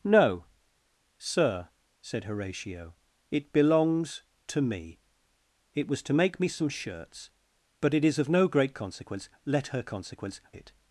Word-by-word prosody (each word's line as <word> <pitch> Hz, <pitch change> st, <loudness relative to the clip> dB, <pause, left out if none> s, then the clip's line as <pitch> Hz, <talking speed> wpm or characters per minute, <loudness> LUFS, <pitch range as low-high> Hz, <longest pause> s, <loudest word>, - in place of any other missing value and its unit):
"No, 205 Hz, -, +6 dB, 0.7 s
Sir," 90 Hz, -2 st, 0 dB, 0.3 s
said -, -, -6 dB
Horatio, 95 Hz, -4 st, -8 dB, 0.3 s
"it 145 Hz, 0 st, -3 dB
belongs 160 Hz, +1 st, +4 dB, 0.2 s
to 150 Hz, -, -1 dB
me. 90 Hz, -10 st, -4 dB, 0.7 s
It 145 Hz, -1 st, -2 dB
was 140 Hz, -2 st, -2 dB
to -, -, -2 dB
make 180 Hz, +4 st, +4 dB
me 180 Hz, -, +3 dB
some 160 Hz, -3 st, -2 dB
shirts. 85 Hz, -, -9 dB, 0.5 s
But 150 Hz, 0 st, +2 dB
it 155 Hz, -1 st, +3 dB
is 155 Hz, -1 st, +4 dB
of 150 Hz, 0 st, +1 dB
no 180 Hz, +2 st, +6 dB
great 135 Hz, -5 st, +2 dB
consequence 100 Hz, -1 st, -10 dB, 0.2 s
let 145 Hz, 0 st, 0 dB
her 130 Hz, -4 st, -4 dB
consequence 100 Hz, -1 st, -10 dB
it!" -, -, -20 dB
140 Hz, 145 wpm, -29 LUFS, 95-155 Hz, 0.7 s, No